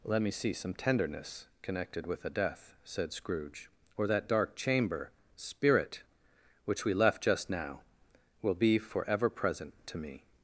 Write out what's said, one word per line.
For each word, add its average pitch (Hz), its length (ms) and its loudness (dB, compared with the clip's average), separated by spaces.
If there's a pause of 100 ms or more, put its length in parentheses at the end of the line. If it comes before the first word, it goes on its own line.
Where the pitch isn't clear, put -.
"Let 110 180 2
me 107 100 2
see 107 220 -2
some - 200 -6
tenderness 85 720 -2 (140)
connected 87 460 -6
with 85 180 -6
a 82 40 -4
death," - 440 -4 (100)
said - 300 -6
Scrooge; 76 560 -8 (280)
"or 107 100 0
that 104 200 0
dark 110 280 2
chamber, 104 560 0 (240)
Spirit, - 680 2 (640)
which - 200 -2
we 101 80 2
left 104 280 6
just - 280 2
now, 76 320 -4 (600)
will 101 120 2
be 110 240 4
for - 320 -2
ever 107 200 2
present - 440 -2 (140)
to - 100 -8
me." 73 260 -8 (200)